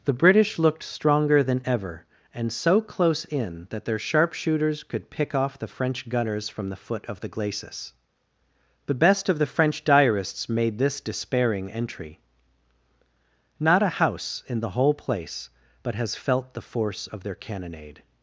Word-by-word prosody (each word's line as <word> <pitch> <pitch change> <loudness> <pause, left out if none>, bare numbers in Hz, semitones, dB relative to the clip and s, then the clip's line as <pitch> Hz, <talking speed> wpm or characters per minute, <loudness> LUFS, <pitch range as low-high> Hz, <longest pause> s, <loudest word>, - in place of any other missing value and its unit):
The 140 - +2
British 195 - +6
looked 160 -1 +3
stronger 150 -1 +3
than 130 -1 0
ever, 95 -10 -3 0.3
and 115 -1 -4
so 170 - +4
close 170 -7 0
in 95 - -5
that 110 - -7
their 110 -2 -2
sharpshooters 155 +1 +1
could - - -7
pick 150 -1 -3
off 135 0 0
the - - -6
French 130 -1 -4
gunners 110 -3 -2
from 105 -2 -7
the 95 - -7
foot - - -7
of - - -8
the - - -7
glacis. 105 - -6 0.9
The 140 - 0
best 195 +8 +5
of 180 -5 +2
the 150 - +2
French 150 +1 +1
diarists 135 -10 +4
made 115 -2 0
this 140 +2 0
despairing 115 -7 -1
entry: 110 -8 -8 1.4
'Not 170 +6 +5
a 190 -5 0
house 165 -3 0
in 120 -3 -3
the 115 0 -5
whole 135 +4 +5
place 100 - -6 0.4
but 120 - -3
has 115 0 -3
felt 130 -1 -1
the - - -8
force 110 -5 -4
of 105 -3 -11
their 100 -2 -6
cannonade. 85 -8 -11
125 Hz, 165 wpm, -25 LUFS, 110-150 Hz, 1.4 s, British